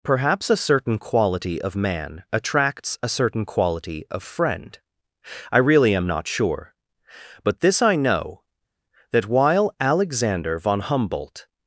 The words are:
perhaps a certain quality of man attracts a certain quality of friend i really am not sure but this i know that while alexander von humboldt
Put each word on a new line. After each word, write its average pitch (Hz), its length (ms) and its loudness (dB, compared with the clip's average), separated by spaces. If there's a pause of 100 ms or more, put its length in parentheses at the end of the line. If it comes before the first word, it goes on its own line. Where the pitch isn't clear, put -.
perhaps 139 460 0
a - 80 4
certain 127 400 0
quality 92 640 0
of 92 140 -6
man 85 480 -4 (100)
attracts - 680 -4
a 120 60 -4
certain 113 360 -2
quality 85 640 -2
of 92 140 -8
friend - 560 -6 (720)
i 117 80 6
really 131 340 6
am 90 140 2
not 80 200 -2
sure 78 460 -4 (680)
but - 160 0
this 190 240 2
i 214 120 4
know 98 460 0 (680)
that 113 160 2
while 147 540 2
alexander 117 800 0
von 101 200 0
humboldt 92 680 -4 (200)